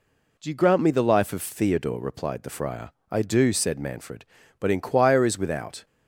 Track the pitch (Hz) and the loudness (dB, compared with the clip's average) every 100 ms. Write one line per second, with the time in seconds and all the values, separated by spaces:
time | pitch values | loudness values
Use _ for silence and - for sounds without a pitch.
0 | _ _ _ _ 151 139 180 185 165 131 | _ _ _ _ -10 2 4 4 4 2
1 | 117 107 101 95 - - 107 85 69 60 | 4 4 4 -6 -10 -2 0 0 -2 -6
2 | 65 - 73 60 67 - 71 60 57 _ | -8 -8 -8 -8 -12 -8 -6 -6 -14 _
3 | _ 110 101 113 131 101 - 71 71 60 | _ -4 0 2 2 2 -2 -4 -8 -10
4 | - 57 - _ _ _ 98 92 - 131 | -14 -18 -20 _ _ _ -2 -2 0 2
5 | 127 135 123 98 92 76 55 - _ _ | 4 4 2 -2 -4 -6 -8 -16 _ _